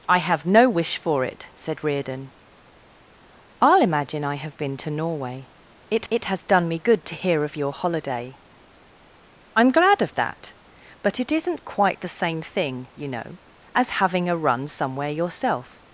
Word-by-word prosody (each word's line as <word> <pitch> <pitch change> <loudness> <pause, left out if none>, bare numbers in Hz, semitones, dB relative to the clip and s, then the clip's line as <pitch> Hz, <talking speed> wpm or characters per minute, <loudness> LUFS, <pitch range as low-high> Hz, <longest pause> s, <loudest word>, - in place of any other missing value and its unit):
'I 180 - +7
have 170 -3 0
no 225 +7 +8
wish 170 -8 +1
for 145 -6 0
it,' 130 - -8
said 155 -1 -7
Reardon. 135 -3 -4 1.3
'I'll 380 - +8
imagine 150 -1 0
I 145 0 -2
have 150 +1 -10
been 140 -2 -5
to 155 - -5
Norway. 145 -5 -5 0.4
It 225 0 0
it 230 -1 -1
has 190 -3 -3
done 180 -4 +4
me 165 0 -2
good 210 -1 +2
to 170 - -4
hear 165 -4 +1
of 150 +1 -6
your 140 -1 -2
holiday.' 140 -6 -4 1.2
'I'm 240 +4 +7
glad 370 +7 +6
of - - -1
that; - - -4 0.5
but 205 +5 0
it 250 - -4
isn't 320 +1 -1
quite 200 -3 0
the 180 - -1
same 165 -3 0
thing, 130 -5 -5
you 145 - -10
know, 130 +7 -9 0.4
as 245 -4 +1
having 180 -1 +1
a 175 - +1
run 145 -4 0
somewhere 145 -1 -2
yourself. 170 - -2
160 Hz, 170 wpm, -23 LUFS, 145-190 Hz, 1.3 s, no